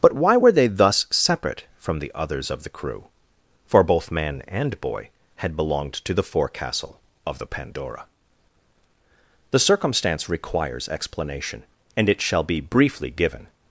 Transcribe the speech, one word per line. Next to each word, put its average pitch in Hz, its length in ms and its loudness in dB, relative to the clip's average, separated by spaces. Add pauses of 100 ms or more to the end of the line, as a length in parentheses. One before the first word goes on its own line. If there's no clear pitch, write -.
But 127 120 8
why 165 220 4
were 247 160 8
they 143 160 6
thus 101 440 4
separate - 560 -2 (120)
from 80 200 -4
the 71 160 -8
others 73 340 -6
of 67 140 -8
the - 60 -12
crew: - 360 -10 (640)
for 98 160 6
both 82 280 2
man 76 360 -4
and 120 340 -6
boy - 280 -6 (280)
had 82 180 -6
belonged 73 380 0
to - 200 -6
the 95 100 2
forecastle - 760 -4 (260)
of - 120 -6
the - 80 -10
Pandora? - 640 -12 (1400)
The 135 80 4
circumstance 131 680 0
requires 78 640 -4
explanation, - 760 -8 (300)
and 104 140 2
it 101 120 0
shall 85 220 0
be 80 180 -2
briefly 117 500 0
given. 78 360 -2 (220)